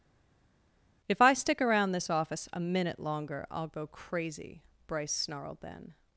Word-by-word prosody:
"If 205 - 0
I 255 +2 +11
stick 275 +3 0
around 210 -6 +4
this 180 -1 -2
office 160 -1 -1
a - - -5
minute 175 -1 -1
longer, 150 -2 -5
I'll 160 - -5
go 155 0 -9
crazy," 165 0 -8 0.2
Bryce 150 -2 -3
snarled 145 -3 -4
then. - - -15
165 Hz, 145 wpm, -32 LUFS, 150-185 Hz, 0.2 s, I